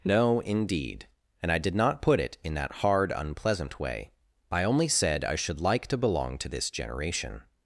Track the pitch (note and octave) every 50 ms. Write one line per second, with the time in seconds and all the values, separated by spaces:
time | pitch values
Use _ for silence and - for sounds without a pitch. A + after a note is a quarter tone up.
0 | _ F#2+ G2 A2+ A#2+ A#2+ A#2+ A#2 - - G#2 G#2+ A2 F#2+ G2 D#2 C2+ A1+ G1+ -
1 | - _ _ _ _ _ _ _ - E2+ E2 E2 D#2 F#2+ F2 G#2 A2+ C3+ D3 -
2 | - D#3 C#3+ F#2+ C2 - - _ - D#2+ D#2 D2+ C#2 C2+ - - - G2+ G2 G2
3 | G2 F2 - - D2+ D2+ D2 - - A2 G#2+ F2 D#2 C2 - - D2 C2 A#1 G#1+
4 | G#1 - _ _ _ _ _ _ _ _ - F2 F#2 G#2+ B2+ D3 E3 D3+ - -
5 | - E2 D2+ D2+ - G1+ D2+ D#2+ - - D#2+ C#2+ E2+ F#2 A2 B2 - - C#3+ A#2+
6 | B2+ A2+ F2+ D2 B1+ B1 C2 B1+ - - C#2+ B1+ - - - - B1+ A1 A#1 C2
7 | D2+ E2 - - - - G#1 G#1+ - _ _ _ _